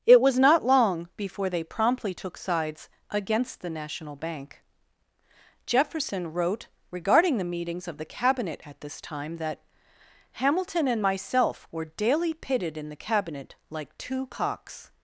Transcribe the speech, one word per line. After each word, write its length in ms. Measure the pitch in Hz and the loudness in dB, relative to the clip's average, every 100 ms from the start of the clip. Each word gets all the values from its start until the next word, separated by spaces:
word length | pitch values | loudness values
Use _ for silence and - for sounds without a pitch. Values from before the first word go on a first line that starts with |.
It 160 | - 240 | 10 10
was 180 | 262 247 | 10 6
not 260 | 269 339 | 6 6
long 440 | 247 262 220 170 175 | 6 4 4 0 -8
before 340 | - 196 - 190 | -8 -8 -4 -2
they 140 | 175 | -2
promptly 500 | 160 - 226 254 196 | -4 0 0 0 -4
took 260 | 180 185 - | -6 -8 -8
sides 500 | - 170 156 156 - _ _ | -2 -2 -2 -6 -18 _ _
against 520 | 208 196 220 247 - | -6 0 -2 -2 -6
the 80 | 175 | -8
national 460 | 160 151 - 151 143 | -6 -8 -8 -10 -6
bank. 460 | 165 156 139 - _ _ _ _ _ _ _ _ _ _ - | -6 -6 -10 -18 _ _ _ _ _ _ _ _ _ _ 0
Jefferson 680 | 240 294 311 - 190 170 | 2 2 -4 -4 -4 -4
wrote 360 | 165 175 214 - _ _ | -2 -2 -2 -8 _ _
regarding 460 | 180 170 254 359 240 | -6 4 4 4 0
the 60 | |
meetings 440 | 175 175 170 175 180 | -2 -4 -4 -6 -8
of 100 | 147 | -10
the 80 | 160 | -12
cabinet 560 | - 247 262 190 - | -2 0 0 -4 -6
at 160 | 151 - | -12 -14
this 220 | 147 - | -12 -12
time 360 | - 147 151 165 | -10 -8 -6 -4
that 240 | 160 - _ _ _ _ - _ _ | -4 -6 _ _ _ _ -20 _ _
"Hamilton 540 | - 269 330 359 349 277 | -2 0 0 0 -2 0
and 160 | 226 | 0
myself 680 | 196 196 - 254 190 - - | 0 -2 0 2 2 -2 -10
were 140 | 160 | -8
daily 480 | 160 - 214 311 339 | -8 -2 0 2 0
pitted 440 | 311 - 254 170 156 | -4 -2 -2 -2 -6
in 120 | 151 | -10
the 80 | 147 | -10
cabinet 580 | - 220 180 143 131 - _ | -2 -2 0 -10 -10 -18 _
like 280 | 156 147 - | -10 -10 -14
two 300 | - 262 262 | -6 -4 -6
cocks." 640 | - 165 117 - - - _ | -4 -4 -4 -10 -18 -20 _